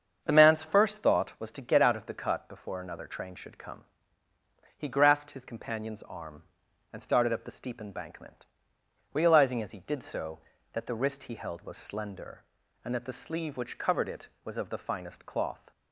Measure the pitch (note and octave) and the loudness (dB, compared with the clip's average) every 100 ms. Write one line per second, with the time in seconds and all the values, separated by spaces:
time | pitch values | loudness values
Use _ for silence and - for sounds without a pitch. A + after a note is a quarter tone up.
0 | _ _ - D3+ D3+ D#3 - G3 G#3 - | _ _ 4 8 10 8 2 4 4 2
1 | A#2 F2+ G2 - A2 - A#2+ D3+ C3 A2 | 2 2 0 -8 -10 -10 4 6 6 4
2 | - G#2+ A#2 E2+ _ F#2+ - F#2 F#2 E2+ | -6 -6 -2 -2 _ -14 -8 -8 -6 -10
3 | E2 - F#2 F2+ - - - G1+ _ _ | -10 -10 -10 -10 -16 -14 -14 -14 _ _
4 | _ _ _ _ _ _ _ _ C#3+ C#3 | _ _ _ _ _ _ _ _ -4 4
5 | D3 D3 - C3 - A#2 - A2+ A2 G#2+ | 4 4 -2 -14 -12 -12 -8 -6 -6 -10
6 | - F2+ D#2+ D2+ _ _ _ _ _ A2 | -12 -10 -10 -14 _ _ _ _ _ -14
7 | - B2+ A#2+ A2+ - - B2+ A#2 G#2 F#2+ | 2 2 4 0 -6 -10 -10 -10 -10 -8
8 | D#2+ - - _ _ _ _ _ _ _ | -10 -14 -20 _ _ _ _ _ _ _
9 | _ D#3 E3 D#3+ C3 B2 G#2+ G2 - C#3+ | _ 2 6 8 6 2 -4 -10 -6 -6
10 | - F#2+ D#2+ D#2+ _ _ _ A#2 - A2+ | -4 -6 -6 -10 _ _ _ -8 -4 -2
11 | C3+ - - A2+ G2+ F2 - - - G#2 | -2 -2 -10 -8 -8 -8 -10 -12 -8 -6
12 | G#2 F#2+ - - _ _ _ _ A#2+ B2 | -6 -8 -12 -14 _ _ _ _ -6 -4
13 | A#2+ - - E3 D#3+ C3 A#2+ - - D#3+ | -4 -10 -6 -6 -4 -6 -8 -2 0 0
14 | G2 E2 - _ - A2 G2 G#2+ - G2 | -2 -6 -14 _ -8 -6 -6 -6 -6 -6
15 | F2+ - - A#2 E2 - - _ _ | -8 -14 -6 -4 -4 -6 -18 _ _